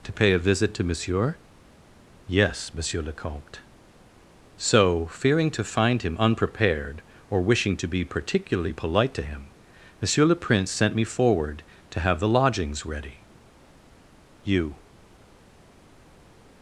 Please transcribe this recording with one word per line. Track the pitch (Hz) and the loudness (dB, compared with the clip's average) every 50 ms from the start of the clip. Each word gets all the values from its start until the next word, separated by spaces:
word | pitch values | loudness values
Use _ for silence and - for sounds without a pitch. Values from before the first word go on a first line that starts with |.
| - | -12
"To | - 101 | -12 0
pay | - 110 101 | 4 4 4
a | 92 87 | 4 4
visit | 85 98 98 - 110 - - | 4 2 2 2 0 -2 -2
to | - 98 | -4 -2
Monsieur?" | 85 85 - - - 90 92 110 143 170 - - - - - - - - - - - - - - - - - - | -2 -2 -4 -4 -2 -2 0 0 -2 -4 -8 -16 -20 -20 -20 -20 -20 -20 -20 -20 -20 -20 -20 -20 -20 -20 -20 -10
"Yes, | - 90 98 104 87 - - - - - | 0 2 4 4 2 0 -6 -12 -12 -10
monsieur | 80 78 - - 85 76 | -8 -8 -6 -6 -6 -6
le | 78 80 | -8 -10
comte. | - - 82 73 73 - - - - - - - - - - - - - - - - - _ - - - - - | -10 -10 -10 -10 -10 -14 -16 -20 -20 -20 -20 -20 -20 -20 -20 -20 -20 -20 -20 -20 -20 -20 _ -20 -20 -20 -20 -16
So, | - - - - 110 98 92 87 82 82 | -8 -2 4 6 6 6 6 2 0 -2
fearing | 82 - - - 135 147 165 160 156 | -6 -8 -2 0 2 2 2 0 0
to | - - 104 | -2 -4 -6
find | - - 117 110 117 123 113 | -4 0 0 2 2 2 0
him | - 85 82 | -2 -4 -2
unprepared, | - 110 110 113 - 104 - - - 110 95 80 76 71 71 76 82 - - - - - - | 2 2 2 4 2 0 -2 0 0 2 2 2 0 -4 -8 -12 -14 -18 -20 -20 -20 -10 -4
or | 104 92 | -2 0
wishing | 90 98 120 - - 104 92 | 2 2 2 2 2 -2 -2
to | - - | -2 -4
be | 87 92 92 87 | -4 -2 -4 -4
particularly | - - 82 - - - 190 190 - 117 92 82 - | -2 -6 -6 -4 -2 -4 -4 -2 -2 -4 -2 -2 -4
polite | - - - 82 80 101 120 135 - | -6 -6 -6 0 2 2 0 0 -2
to | - 73 | -8 -8
him, | 73 73 71 69 - - - - - - - - - - - | -8 -10 -12 -14 -18 -20 -20 -20 -20 -20 -20 -20 -20 -10 -6
monsieur | 110 - - 143 151 | -4 -2 2 4 4
le | 160 170 | 4 2
prince | 165 - - 123 98 95 - | 0 2 2 2 2 2 -2
sent | - - 110 107 - | 0 0 0 2 2
me | 110 113 | 0 -2
forward | - - - 127 120 104 82 76 76 76 78 - - - - - - | -2 0 2 4 4 4 2 0 -4 -6 -12 -16 -20 -20 -20 -20 -10
to | - 90 | -6 -2
have | 82 95 87 80 | 0 0 0 2
the | 101 | 0
lodgings | 107 117 127 135 135 113 95 85 73 73 73 - | 2 2 4 4 2 0 0 -4 -6 -6 -8 -8
ready." | 78 76 76 76 - - - - - - - - - _ - - - - - - - - - - _ - - - _ - - - | -10 -10 -10 -10 -14 -18 -20 -20 -20 -20 -20 -20 -20 _ -20 -20 -20 -20 -20 -20 -20 -20 -20 -20 _ -20 -20 -20 _ -20 -10 -2
"You | 104 95 90 82 76 73 - - - - - - - - - - - - - - - - - - - - - - - - - - - - - - - - - - - - - | 0 0 0 0 -2 -8 -14 -20 -20 -20 -20 -20 -20 -20 -20 -20 -20 -20 -20 -20 -20 -20 -20 -20 -20 -20 -20 -20 -20 -20 -20 -20 -20 -20 -20 -20 -20 -20 -20 -20 -20 -20 -20